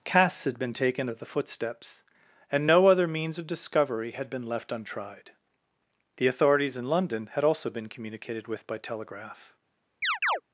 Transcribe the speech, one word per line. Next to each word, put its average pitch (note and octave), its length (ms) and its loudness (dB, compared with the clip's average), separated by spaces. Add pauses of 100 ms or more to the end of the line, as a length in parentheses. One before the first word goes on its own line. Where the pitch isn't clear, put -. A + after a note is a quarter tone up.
Casts F#3 420 4
had B2 120 -2
been A#2+ 160 -4
taken B2+ 340 0
of A#2 120 -6
the - 60 -12
footsteps; - 760 -6 (480)
and D3 160 2
no F3 220 8
other F#3 200 6
means D#3+ 300 -4
of E3+ 80 -8
discovery C3 640 0
had C3 180 -8
been B2 160 -6
left A2+ 260 -6
untried. G2+ 600 -10 (880)
The B2+ 100 4
authorities C#3+ 500 4
in B2 120 -6
London C#3+ 440 0
had C#3+ 100 0
also D3+ 260 2
been A2 200 -8
communicated A2 580 -10
with A2 180 -6
by A2 120 -6
telegraph. G#2+ 760 -12 (1000)